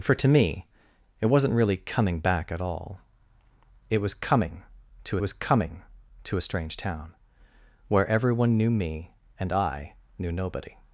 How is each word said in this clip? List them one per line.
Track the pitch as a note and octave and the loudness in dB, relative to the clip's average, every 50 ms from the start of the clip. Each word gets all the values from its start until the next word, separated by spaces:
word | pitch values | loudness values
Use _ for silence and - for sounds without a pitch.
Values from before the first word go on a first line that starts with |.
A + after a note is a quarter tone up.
For | - - C3+ | 2 0 0
to | - - | 4 4
me, | C3+ D3 D3 A2 D#2+ - - - _ _ _ _ _ _ _ _ _ _ _ | 6 6 6 4 4 -2 -8 -12 _ _ _ _ _ _ _ _ _ _ _
it | A2 | 0
wasn't | A2 C3+ C#3+ C3+ C#3+ B2+ | 2 4 4 2 2 2
really | A#2 A#2 G2+ F#2+ | 2 2 2 0
"coming | F#2 - - - - A2+ F#2 F2 E2 | -2 -4 -4 0 0 0 0 0 0
back" | E2 F#2 F2+ E2 E2+ - | 0 0 0 0 -2 -6
at | E2+ E2+ | -8 -6
all: | F#2 F2+ E2+ E2+ E2+ - G2 - _ _ _ _ _ _ _ _ _ _ _ _ _ _ - _ _ _ | -6 -6 -6 -8 -10 -14 -16 -16 _ _ _ _ _ _ _ _ _ _ _ _ _ _ -20 _ _ _
it | A2+ G#2+ | -2 0
was | G2+ G2+ - | 0 -2 -4
coming | - - - D3+ B2 F#2 D#2+ D#2+ E2 - - - - - _ - - - | -6 0 2 2 2 2 -2 -6 -14 -20 -20 -20 -20 -20 _ -20 -18 -8
to | - - F#2 | -4 -2 -2
was | G2+ F#2+ | -2 -2
coming | - - - - D3 A2+ E2+ - D#2 E2 - - - - - _ - - - | -4 -8 0 2 2 2 2 -2 -6 -16 -20 -20 -20 -20 -20 _ -20 -18 -8
to | - - | -4 -4
a | F#2 | -4
strange | - - - F#2 D#2+ D#2+ - | -4 -4 -4 -6 -6 -6 -10
town, | - - G2 E2+ D#2 D#2 D#2 - _ _ _ _ _ - _ _ - - - _ _ _ - | -8 -6 -6 -6 -6 -10 -16 -18 _ _ _ _ _ -20 _ _ -20 -20 -20 _ _ _ 2
where | G#2+ G2 G2 | 2 2 4
everyone | - A2 A2 B2 B2+ A#2+ A#2 A#2+ A#2+ A#2 | 4 2 2 2 2 2 2 2 2 4
knew | A2 A2 A#2 | 4 4 2
me, | A#2 G#2+ F2+ D#2+ D#2 D#2 E2 - _ _ _ _ _ - | 2 0 0 -2 -4 -8 -10 -14 _ _ _ _ _ -6
and | F#2 F2+ | -4 -2
I | F2 G2 G2 D#2+ C2+ C#2+ D2 - - - _ _ - - | 0 0 0 0 -2 -6 -12 -14 -18 -20 _ _ -10 -8
knew | F#2 F2 | -6 -4
nobody. | E2+ F#2 F#2 F#2 - C#2 - - - - - _ | -4 -4 -4 -4 -6 -8 -10 -10 -20 -20 -20 _